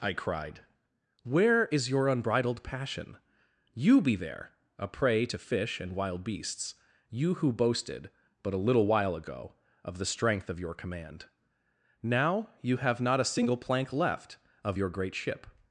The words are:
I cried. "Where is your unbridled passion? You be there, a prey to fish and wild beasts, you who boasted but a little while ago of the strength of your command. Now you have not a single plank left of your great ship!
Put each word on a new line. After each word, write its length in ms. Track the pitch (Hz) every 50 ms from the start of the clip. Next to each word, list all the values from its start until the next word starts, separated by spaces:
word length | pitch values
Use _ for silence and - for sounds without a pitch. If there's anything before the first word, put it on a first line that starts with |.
| -
I 100 | 101 90
cried. 480 | - - 104 87 78 76 78 - - - _ _ _ _ _ _ _ _ _ _ _ _
"Where 440 | 120 131 170 202 233 233 233 220
is 220 | - 151 147 120 123
your 180 | 131 135 135
unbridled 560 | 135 131 120 110 117 107 127 123 120 123 120 -
passion? 540 | - 135 131 135 - - - - - - - _ _ _ _ _ _ _ _ _ _ _
You 260 | 110 131 208 - 269
be 140 | 170 131 107
there, 340 | 90 90 76 58 50 50 - _ _ _ _ _ -
a 80 | 98
prey 400 | 98 - - 135 127 113 110 120
to 100 | 120 -
fish 420 | 87 - - 123 98 104 113 - -
and 160 | 92 90 92
wild 280 | 92 98 95 90 90 92
beasts, 500 | 110 104 85 - - - - - - - _ _ _ _ _ _ _
you 240 | 113 120 151 180 180
who 160 | - - 139
boasted 580 | 117 107 120 120 120 - - - 67 62 73 - _ _ _ _ _ _
but 120 | - 101 95
a 100 | 95 95
little 220 | 117 127 117 104
while 300 | 101 110 107 101 95 85
ago 380 | 82 80 78 67 62 58 - _ _ _ _ _ _
of 160 | _ - 90 90
the 60 | 95
strength 440 | - - - 117 117 107 98 - -
of 120 | 87 85
your 120 | 90 82
command. 520 | 85 - - 87 87 85 80 78 76 76 - _ _ _ _ _ _ _ _ _ _ _ _ _ _ _
Now 500 | - 113 120 123 143 160 185 220 214 - _ _
you 160 | - 123 127
have 240 | 120 139 127 120 -
not 180 | 123 123 131 131
a 140 | 120 -
single 240 | - 247 240 233 127
plank 340 | 123 - - 127 131 135 -
left 460 | 131 139 175 143 80 - - - - _ _ _ _ _
of 160 | - 107 95
your 140 | 98 98 92
great 240 | 82 95 92 95 -
ship! 320 | - - - - - - - _ _ _ _